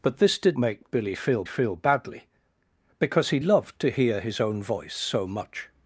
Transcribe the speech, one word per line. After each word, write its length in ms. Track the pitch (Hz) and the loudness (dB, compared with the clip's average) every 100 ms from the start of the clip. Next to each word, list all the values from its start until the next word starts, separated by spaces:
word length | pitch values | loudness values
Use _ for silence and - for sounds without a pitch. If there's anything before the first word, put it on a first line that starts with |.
But 160 | 135 123 | -2 2
this 200 | 202 - | 2 4
did 220 | 190 143 | 0 2
make 320 | 120 101 _ | -2 -4 _
Billy 240 | 123 101 | -2 -2
feel 300 | 92 - 120 | -4 0 0
feel 320 | 92 - 117 | -2 -2 -2
badly, 500 | 87 143 139 - 73 _ _ _ _ _ _ _ _ | 0 0 0 -2 -16 _ _ _ _ _ _ _ _
because 300 | - 170 147 | 0 2 2
he 100 | 139 | 0
loved 420 | 160 196 - _ | 4 2 2 _
to 100 | 143 | -2
hear 300 | 123 123 101 | 2 2 2
his 180 | 107 101 | -4 -2
own 240 | 110 107 | -2 -2
voice 320 | 101 98 76 | -4 -6 -6
so 320 | - - 117 95 | -8 -4 -2 -2
much. 420 | 101 - - - _ | -6 -8 -14 -16 _